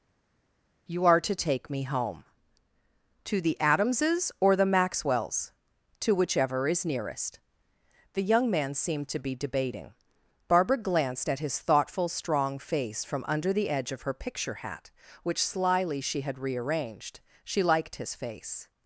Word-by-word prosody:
You 175 Hz, +2 st, -2 dB
are 170 Hz, -1 st, +9 dB
to 200 Hz, +4 st, -1 dB
take 145 Hz, -8 st, -1 dB
me 135 Hz, -1 st, -3 dB
home." 120 Hz, -, -3 dB, 1.0 s
"To 200 Hz, -3 st, -1 dB
the 165 Hz, -2 st, 0 dB
Adamses 250 Hz, -, +3 dB
or 195 Hz, 0 st, +6 dB
the 195 Hz, 0 st, +4 dB
Maxwells?" 185 Hz, -1 st, +1 dB, 0.5 s
"To 215 Hz, -, +3 dB
whichever 135 Hz, -7 st, +1 dB
is 175 Hz, +2 st, +1 dB
nearest." 145 Hz, -7 st, -4 dB, 0.7 s
The 195 Hz, -, -1 dB
young 230 Hz, +5 st, +4 dB
man 150 Hz, -8 st, 0 dB
seemed 145 Hz, 0 st, -2 dB
to -, -, -3 dB
be 130 Hz, 0 st, -5 dB
debating. 130 Hz, -1 st, -4 dB, 0.5 s
Barbara 180 Hz, +10 st, +5 dB
glanced 160 Hz, -, 0 dB
at 135 Hz, -, -1 dB
his 150 Hz, -4 st, -2 dB
thoughtful, 175 Hz, +5 st, +2 dB
strong 140 Hz, -5 st, -1 dB
face 135 Hz, -7 st, -3 dB
from 140 Hz, -3 st, -5 dB
under 155 Hz, +5 st, 0 dB
the 205 Hz, -2 st, 0 dB
edge 135 Hz, -4 st, -2 dB
of 135 Hz, -, -8 dB
her 135 Hz, -, -2 dB
picture 250 Hz, -, -6 dB
hat, -, -, -10 dB, 0.3 s
which 170 Hz, -1 st, +1 dB
slyly 185 Hz, -5 st, +1 dB
she 140 Hz, +1 st, -2 dB
had 135 Hz, -2 st, -6 dB
rearranged. 130 Hz, -2 st, -4 dB, 0.2 s
She 200 Hz, -, 0 dB
liked 160 Hz, -2 st, +2 dB
his -, -, -5 dB
face. -, -, -8 dB
155 Hz, 150 wpm, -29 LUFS, 135-185 Hz, 1.0 s, are